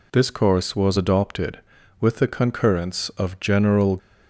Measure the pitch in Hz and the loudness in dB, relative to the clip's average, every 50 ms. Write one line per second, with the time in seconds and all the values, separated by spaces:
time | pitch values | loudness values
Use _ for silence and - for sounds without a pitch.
0 | _ _ - 120 131 - - - 113 101 95 90 90 - - 104 98 98 92 101 | _ _ 0 0 0 0 -2 0 2 2 2 2 0 -4 -4 0 0 2 2 0
1 | 90 101 95 95 101 - - - 87 - - - _ _ _ _ _ _ _ _ | 0 2 0 0 0 -2 -4 -6 -6 -6 -8 -12 _ _ _ _ _ _ _ _
2 | - 113 - - 135 - - - 127 120 117 - - 113 95 87 87 92 - - | 0 0 2 0 -2 -2 0 -2 -2 -2 -2 0 0 2 2 0 -2 -6 -8 -8
3 | - - - - 98 90 92 - - - 101 101 104 104 104 104 101 98 95 90 | -10 -10 -6 -6 -6 -6 -6 -8 -2 0 2 2 4 4 4 4 2 2 0 -2
4 | _ _ _ _ _ | _ _ _ _ _